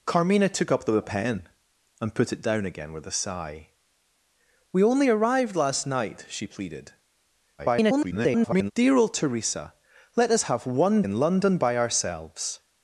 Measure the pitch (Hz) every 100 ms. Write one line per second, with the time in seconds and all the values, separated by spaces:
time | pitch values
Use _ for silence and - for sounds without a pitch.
0 | - 175 175 202 196 - - 131 - 107
1 | - 104 117 101 87 _ _ _ _ _
2 | 110 - 120 - 117 110 95 80 76 80
3 | 73 - 104 90 78 78 80 _ _ _
4 | _ _ _ _ _ _ _ 180 208 262
5 | 277 214 226 262 240 180 139 131 139 131
6 | 104 - - - 104 - 92 73 67 _
7 | _ _ _ _ _ _ 139 120 220 277
8 | 95 87 240 233 226 190 196 - 247 269
9 | 220 - 151 117 - - 73 _ _ -
10 | _ - 240 226 - 123 127 127 185 214
11 | 101 104 151 190 196 175 120 120 120 -
12 | 95 82 80 - - - _ _